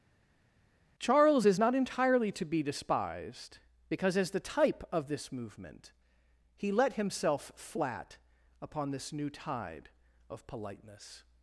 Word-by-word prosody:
Charles 295 -6 +6
is 200 0 +6
not 225 +3 +4
entirely 255 -3 +3
to 190 - -6
be 160 0 0
despised 145 -1 -5 0.3
because, 190 0 0
as 195 -4 +2
the 190 - -2
type 295 +7 +1
of 165 -5 -2
this 145 -5 -6
movement, 120 -5 -13 0.6
he 200 0 -3
let 255 +5 +3
himself 190 - -2
flat - - -6 0.4
upon 145 -2 -6
this 135 +2 -7
new 145 -1 -5
tide 145 - -9 0.4
of - - -14
politeness. 105 0 -14
185 Hz, 125 wpm, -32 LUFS, -, 0.6 s, Charles